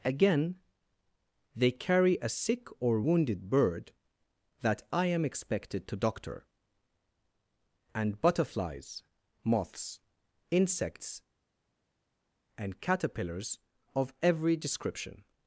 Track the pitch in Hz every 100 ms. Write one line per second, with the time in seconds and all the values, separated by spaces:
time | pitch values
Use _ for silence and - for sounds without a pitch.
0 | 131 139 196 151 165 180 _ _ _ _
1 | _ _ _ _ _ 113 127 123 - 185
2 | 185 180 117 - - 240 - - 123 113
3 | 127 170 139 95 95 135 107 85 - _
4 | _ _ _ _ _ _ 117 107 _ 170
5 | 180 170 151 - - 104 - 98 - 101
6 | 113 - - - _ _ _ _ _ _
7 | _ _ _ _ _ _ _ _ _ 110
8 | 107 101 170 175 151 110 87 69 - -
9 | _ _ _ _ 113 113 87 - - -
10 | _ _ _ _ _ 175 185 - 170 -
11 | - - _ _ _ _ _ _ _ _
12 | _ _ _ _ _ - 101 - - 185
13 | - - 87 87 107 - _ _ _ 135
14 | 135 _ 175 160 160 165 - - 95 -
15 | - - _ _